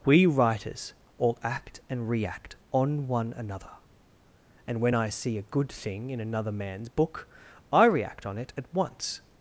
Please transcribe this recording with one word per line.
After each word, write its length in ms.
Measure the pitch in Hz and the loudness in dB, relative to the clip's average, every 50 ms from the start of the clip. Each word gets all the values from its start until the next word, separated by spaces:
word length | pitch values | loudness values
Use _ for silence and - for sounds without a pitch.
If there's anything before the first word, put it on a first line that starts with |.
| - | 6
We 220 | 135 143 175 185 | 8 8 8 8
writers 680 | 175 147 135 123 113 113 101 - 110 - - - - - _ _ _ _ | 6 6 6 4 4 2 0 -6 -10 -10 -10 -12 -14 -16 _ _ _ _
all 200 | - 127 117 117 - - | 0 0 0 0 0 -4
act 360 | 117 117 - - - - - - | -4 -4 -6 -8 -12 -18 -18 -10
and 220 | _ 131 123 117 110 | _ -6 -6 -2 -2
react 460 | 120 113 107 90 - - - - - - _ _ | 0 0 -2 -4 -6 -10 -14 -18 -20 -20 _ _
on 360 | - 131 131 143 147 147 139 | 0 2 2 2 0 -2 -2
one 260 | 127 127 117 113 113 117 | -2 -2 -2 -2 -2 -6
another; 360 | - 117 104 98 95 - - - - _ - - _ _ _ _ _ _ _ _ _ _ _ - - - | -8 -8 -8 -8 -10 -10 -16 -20 -20 _ -20 -20 _ _ _ _ _ _ _ _ _ _ _ -20 -14 -6
and 160 | - 123 113 | -4 -2 2
when 140 | 117 123 123 | 2 2 4
I 160 | 117 113 107 | 2 0 0
see 300 | - - - 127 113 104 | -4 -4 -4 -4 -4 -4
a 40 | |
good 300 | 98 - - 139 143 131 | -6 -2 0 0 0 0
thing 400 | - - - 110 95 101 117 135 | -6 -8 -8 -6 -6 -6 -6 -6
in 80 | 135 117 | -6 -4
another 320 | 110 110 113 110 107 110 | -4 -2 -2 -2 -2 -2
man's 360 | 104 104 101 98 95 95 117 123 | -4 -4 -4 -6 -6 -8 -10 -4
book 400 | _ - 160 - - - - - - - - - - - - - | _ 0 0 0 0 -14 -16 -16 -20 -20 -20 -20 -20 -20 -8 2
I 140 | - 165 220 | 6 6 6
react 380 | 240 190 131 101 101 - - - | 6 6 2 -2 -4 -8 -10 -8
on 140 | 104 98 107 | -8 -6 -6
it 160 | 123 - - | -8 -8 -10
at 160 | - 131 - - | -10 -10 -4 -2
once. 480 | 185 190 - - - - - - - - _ _ _ | -2 -2 -2 -4 -10 -10 -10 -10 -12 -16 _ _ _